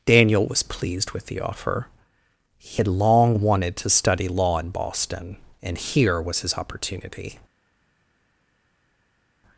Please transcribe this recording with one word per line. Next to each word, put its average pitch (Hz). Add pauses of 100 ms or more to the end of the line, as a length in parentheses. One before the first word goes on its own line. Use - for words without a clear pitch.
Daniel 110
was -
pleased -
with -
the 95
offer. - (680)
He -
had 104
long 110
wanted 98
to -
study 95
law 90
in 82
Boston, 92 (260)
and 87
here 92
was 85
his 87
opportunity. - (2250)